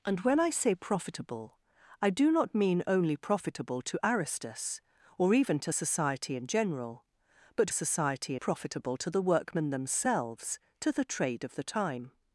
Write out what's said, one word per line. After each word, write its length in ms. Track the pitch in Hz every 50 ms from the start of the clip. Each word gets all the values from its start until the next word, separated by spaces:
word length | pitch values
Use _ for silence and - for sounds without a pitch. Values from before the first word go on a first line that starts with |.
| _
And 180 | 202 196 180
when 180 | - 254 277 302
I 100 | 330 339
say 240 | 302 - - 254 190
profitable, 840 | - - - 208 180 - - - - 131 - 120 113 110 110 _ _ _ _ _ _ - - - _
I 80 | - 202
do 220 | 185 - 285 311
not 240 | 320 330 294 - -
mean 260 | 214 202 190 175 175 -
only 280 | - 190 190 175 156 147
profitable 680 | - - - 202 196 - - - - 127 - 127 127 -
to 160 | - - - -
Aristus, 760 | 208 247 214 151 - - - - 113 - - - - - - _ _ _ _ _ - -
or 160 | - 175 185 214
even 260 | 262 277 - 160 143
to 120 | - 170
society 680 | 156 - 160 - - - 156 139 139 127 - - 139
in 100 | 127 123
general, 580 | 123 - 220 220 196 156 131 120 117 117 120 _ _ _ _ _ _ _ _ - - _
but 160 | - 214 175
society 680 | - - 165 - - - 151 143 135 - - - 135
profitable 640 | 127 - - 190 - - 143 - 151 - 127 127
to 120 | - - 175
the 120 | 160 196
workmen 480 | 185 185 175 156 - - - 170 156 147
themselves 880 | 139 131 131 131 - - - 254 240 175 120 117 113 - - - - - _ _ _ _
to 100 | - 311
the 140 | - - 262
trade 400 | - - - 170 131 120 110 -
of 100 | 127 -
the 80 | - 135
time. 480 | - - 220 202 165 131 123 120 127 _ _ _ _